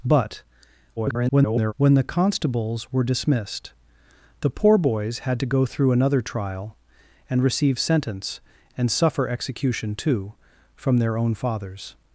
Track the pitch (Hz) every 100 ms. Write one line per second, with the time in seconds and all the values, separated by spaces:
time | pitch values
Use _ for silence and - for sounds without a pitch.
0 | 123 143 107 - _ _ _ _ _ -
1 | 110 117 123 139 113 113 110 - 143 139
2 | 131 175 190 - 139 120 110 117 - 131
3 | 123 127 - 127 101 - - _ _ _
4 | _ _ _ _ 143 - 208 214 147 110
5 | 107 120 131 127 127 135 131 - 135 123
6 | 135 135 113 117 98 95 107 _ _ _
7 | _ _ _ 127 131 - 143 127 - 165
8 | 123 95 - - _ _ _ - 120 -
9 | 165 - 120 123 - 120 131 117 107 101
10 | 160 113 98 - _ _ _ _ 135 123
11 | 113 113 117 110 123 110 98 95 - -
12 | _